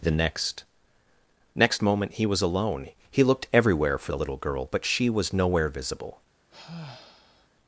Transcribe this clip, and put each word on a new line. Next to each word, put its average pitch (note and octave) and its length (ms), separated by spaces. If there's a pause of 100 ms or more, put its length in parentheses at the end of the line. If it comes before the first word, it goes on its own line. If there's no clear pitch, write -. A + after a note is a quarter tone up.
The D#2+ 80
next - 520 (880)
next - 260
moment G2+ 340
he A2 120
was G2 160
alone. F2+ 480 (220)
He C3+ 120
looked C3 300
everywhere D#2 460
for - 140
the C#2 100
little C#2 220
girl, C#2 340
but G2+ 120
she - 240
was G#2+ 240
nowhere F2+ 360
visible. - 520 (1500)